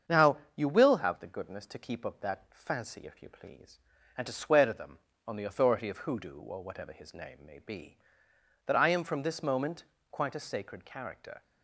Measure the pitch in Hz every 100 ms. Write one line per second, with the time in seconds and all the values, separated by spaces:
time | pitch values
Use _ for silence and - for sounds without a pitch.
0 | - 165 151 135 - - 147 175 269 247
1 | 92 85 90 - - 98 - - - 117
2 | 104 - 101 95 _ _ - 139 107 -
3 | - - - - 95 65 - - _ _
4 | _ - 120 - - 151 123 104 71 71
5 | _ _ - 104 101 - 127 110 107 92
6 | - 120 80 71 - 95 92 - 82 -
7 | 76 85 82 65 73 71 - 101 - _
8 | _ _ _ _ _ _ - 139 151 175
9 | 170 147 151 160 151 131 143 170 - _
10 | _ - 143 151 - 110 98 95 - 135
11 | 117 - - - _ _